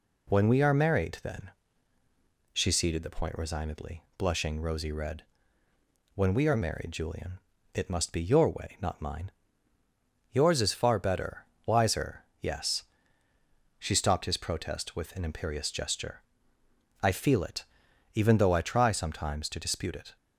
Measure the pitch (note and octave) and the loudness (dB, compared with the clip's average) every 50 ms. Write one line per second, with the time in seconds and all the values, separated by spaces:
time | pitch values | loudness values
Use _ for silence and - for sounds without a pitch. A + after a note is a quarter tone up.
0 | _ _ _ _ _ - G2+ G2+ G2+ G#2+ B2 C3+ C#3+ D3 C#3+ C#3+ D3+ E3 D#3 A2 | _ _ _ _ _ 2 4 4 6 6 6 6 4 4 4 4 4 4 2 2
1 | E2 E2+ - - - - - - - F#2 _ _ _ _ _ _ _ _ _ _ | 0 -2 -6 -10 -10 -10 -10 -10 -14 -16 _ _ _ _ _ _ _ _ _ _
2 | _ _ _ _ _ _ _ _ _ _ _ - - G2 E2+ - - E2+ D#2+ D#2+ | _ _ _ _ _ _ _ _ _ _ _ 0 0 2 2 2 2 0 0 -2
3 | D#2+ - - - E2 D#2 - - E2 D#2+ D#2+ D#2 D#2 D#2 D2+ - - - E2+ E2 | -4 -4 -6 -4 -4 -4 -4 -6 -6 -4 -4 -4 -4 -6 -6 -8 -10 -12 -12 -12
4 | _ _ _ - G2 F2+ E2 - - D#2 D2+ D2+ D#2+ D#2+ D#2+ D#2 D#2 D#2 D2+ D#2 | _ _ _ -2 -2 0 0 0 -2 -4 -4 -4 -4 -4 -4 -4 -4 -6 -6 -4
5 | D2+ D2+ D2 D#2+ - _ _ _ _ _ _ _ _ _ _ _ _ _ _ _ | -6 -6 -8 -10 -14 _ _ _ _ _ _ _ _ _ _ _ _ _ _ _
6 | _ _ _ - G2 F#2+ F#2 B2 D3 D#3 C#3+ A#2+ E2+ D#2 - - - E2+ E2 - | _ _ _ 0 2 2 4 4 4 4 2 2 0 -2 -4 -6 -8 -8 -6 -6
7 | D#2+ D#2+ E2 D#2+ D#2+ F2 F#2 - _ _ _ _ _ _ _ G#2 F#2 - F#2 E2+ | -6 -6 -6 -8 -8 -10 -10 -12 _ _ _ _ _ _ _ -6 -4 -2 -2 -2
8 | - - - F2 E2 F#2 B2+ D#3+ D#3 G#2 - - - - - - - F2 - _ | -2 -2 -4 -4 0 4 4 4 4 4 0 -4 -10 -12 -10 -6 -6 -6 -6 _
9 | D#2+ C#2+ D2 D2+ F2+ - _ _ _ _ _ _ _ _ _ _ _ _ _ _ | -8 -8 -6 -8 -10 -12 _ _ _ _ _ _ _ _ _ _ _ _ _ _
10 | _ _ _ _ _ _ - B2 D3 F3 F3 C3+ G#2+ F#2 - - - A#2+ A#2 G2 | _ _ _ _ _ _ 2 4 4 4 4 4 2 0 0 2 2 2 2 2
11 | - G2 F#2 - - - - - - _ _ _ _ - A2 A#2 A2+ G#2+ - - | 2 0 -2 0 -4 -8 -10 -12 -20 _ _ _ _ 2 4 4 4 4 2 -2
12 | C#2+ D2 - - _ _ _ _ - - - - - - - - - _ _ _ | -4 -6 -10 -16 _ _ _ _ -6 -6 -6 -4 -4 -4 -4 -4 -6 _ _ _
13 | _ _ _ _ _ _ _ _ _ _ _ _ _ _ _ _ - - G#2 - | _ _ _ _ _ _ _ _ _ _ _ _ _ _ _ _ -4 -2 -2 2
14 | - G#2+ F#2 F2 - F#2 E2+ - - - E2+ D#2+ - - D2+ - - - - F2+ | 4 2 2 2 0 -6 -6 -4 -4 -6 -6 -6 -6 -8 -6 -6 -8 -8 -8 -8
15 | D#2+ - - - E2+ D#2+ D#2 - - D#2+ D2 D2 - - - - - - - - | -8 -8 -8 -6 -6 -6 -6 -6 -6 -6 -6 -4 -6 -6 -6 -6 -6 -6 -6 -6
16 | - - - - _ _ _ _ _ _ _ _ _ _ _ _ _ _ _ _ | -8 -12 -12 -14 _ _ _ _ _ _ _ _ _ _ _ _ _ _ _ _
17 | - G2 F#2 - - D3 C3+ G2+ D#2+ - - - - _ _ _ _ _ _ _ | 2 2 2 2 2 4 4 4 2 -4 -8 -12 -14 _ _ _ _ _ _ _
18 | _ _ _ A2 G#2 A2 A2+ G2+ G#2 F#2 F2 E2+ E2 - - A#2+ B2 A2+ G2+ - | _ _ _ 2 6 6 6 8 8 6 6 4 0 0 2 2 4 4 2 0
19 | - D#2+ D#2+ - D#2+ D2+ D2 D#2 D#2 - - - - - - - - F#2 - - | -4 -4 -4 -4 -4 -4 -4 -4 -6 -6 -8 -6 -6 -6 -6 -4 -4 -6 -6 -8
20 | - - - _ _ _ _ | -14 -16 -20 _ _ _ _